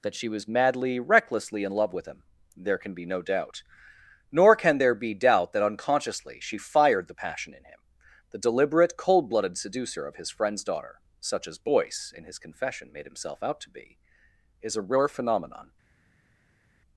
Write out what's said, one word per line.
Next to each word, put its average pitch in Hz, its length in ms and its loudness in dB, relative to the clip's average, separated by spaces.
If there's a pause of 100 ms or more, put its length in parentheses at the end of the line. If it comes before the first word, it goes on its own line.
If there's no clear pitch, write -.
That 104 140 -8
she 117 140 -6
was 107 180 -6
madly, 127 520 0
recklessly 123 640 0
in 98 80 -4
love 104 220 0
with 90 140 -8
him - 160 -18 (340)
there 92 220 -2
can 98 140 -10
be 85 120 -10
no 92 160 -4
doubt. 92 420 -4 (680)
Nor 196 280 8
can 151 220 2
there 127 180 4
be 110 180 -6
doubt 98 380 4
that 104 100 0
unconsciously 110 760 -2
she - 180 -8
fired 127 480 4
the 87 80 -20
passion 80 400 -10
in 65 100 -20
him. - 140 -20 (540)
The 101 80 -12
deliberate, 143 560 4
cold 180 340 2
blooded 98 260 0
seducer 101 520 -8
of 76 80 -14
his 85 160 -12
friend's 104 320 -4
daughter, - 360 -8 (200)
such - 260 -6
as 80 140 -14
Boyce, - 560 -2
in 85 80 -20
his - 160 -18
confession, 80 520 -10
made 73 140 -14
himself 71 380 -12
out 147 180 -6
to - 80 -20
be, - 280 -20 (640)
is 110 140 -8
a 107 60 -2
rare 131 260 0
phenomenon. - 640 -4 (1300)